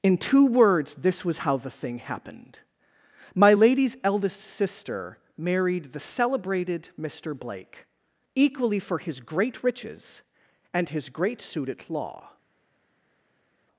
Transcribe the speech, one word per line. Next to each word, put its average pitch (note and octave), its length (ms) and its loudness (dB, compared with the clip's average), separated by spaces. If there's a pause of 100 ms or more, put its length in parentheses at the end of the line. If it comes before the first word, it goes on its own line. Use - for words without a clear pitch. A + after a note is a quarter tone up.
In F#3+ 140 6
two C#4 300 6
words, G#3 480 4
this F3+ 280 0
was E3+ 160 -2
how C#3 180 0
the B2+ 120 -8
thing B2 300 -8
happened: F2+ 600 -12 (760)
My G3+ 180 8
lady's A#3+ 500 4
eldest G3 380 -2
sister - 760 -6 (200)
married F3+ 540 -2
the C#3+ 80 -10
celebrated F#3 1000 -4
Mister D#3 360 -8
Blake, A2 540 -12 (480)
equally C4 460 2
for F3 180 -4
his C3 220 -8
great F#3 420 -4
riches, - 600 -6 (500)
and F3 160 -2
his C#3+ 200 -8
great G3 320 -6
suit C3+ 280 -8
at - 200 -12
law. C3+ 420 -10 (1500)